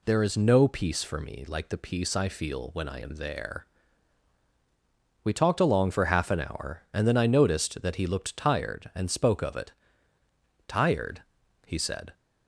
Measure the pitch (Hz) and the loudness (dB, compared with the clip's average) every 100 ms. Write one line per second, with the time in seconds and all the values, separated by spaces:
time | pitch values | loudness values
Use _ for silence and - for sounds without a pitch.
0 | - 110 104 107 107 123 135 - 87 - | 2 2 2 4 6 8 6 4 -2 -2
1 | - 76 80 57 78 80 - 90 - 90 | -6 -8 -8 -12 -8 -8 -6 -8 -6 -4
2 | 90 95 95 - 78 65 60 - 73 64 | -2 -2 -2 -4 -6 -6 -6 -6 -6 -8
3 | 60 76 73 71 - - - _ _ _ | -10 -8 -8 -8 -8 -12 -14 _ _ _
4 | _ _ _ _ _ _ _ _ _ _ | _ _ _ _ _ _ _ _ _ _
5 | _ _ 107 104 165 170 175 98 95 95 | _ _ -4 2 2 4 4 4 4 2
6 | 90 87 - 90 71 - 67 - _ - | 2 2 2 -2 -2 -8 -10 -12 _ 0
7 | 110 120 117 131 123 78 - - 92 - | 2 4 4 4 4 2 -2 -4 -4 -2
8 | 90 - - - 151 110 53 - - - | -2 -2 -4 -2 0 0 -2 -10 -12 -6
9 | 92 - 123 98 71 - - _ _ _ | -4 0 2 2 -4 -6 -12 _ _ _
10 | _ _ _ _ _ _ - 101 156 95 | _ _ _ _ _ _ -6 0 2 0
11 | 55 - _ _ _ _ _ 80 - - | -4 -12 _ _ _ _ _ -6 -4 -6
12 | - _ _ _ | -10 _ _ _